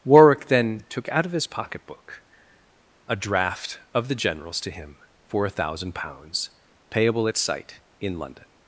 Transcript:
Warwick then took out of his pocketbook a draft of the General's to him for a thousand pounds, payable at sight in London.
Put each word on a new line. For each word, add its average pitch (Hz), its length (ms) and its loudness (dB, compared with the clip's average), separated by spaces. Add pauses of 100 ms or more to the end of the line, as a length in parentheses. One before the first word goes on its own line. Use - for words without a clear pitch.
Warwick 143 440 8
then 113 420 0
took - 200 -8
out 156 160 0
of 180 60 -8
his 170 140 -4
pocketbook - 760 -14 (840)
a 117 80 -2
draft 95 640 -2 (140)
of 120 140 -2
the 135 80 -2
General's 85 460 -4
to 95 100 -8
him 76 260 -16 (280)
for 101 200 -2
a 98 40 -4
thousand 85 440 -6
pounds, 76 560 -8 (400)
payable 113 380 0
at 110 100 -2
sight - 440 -6 (180)
in 95 180 -6
London. 71 320 -12 (180)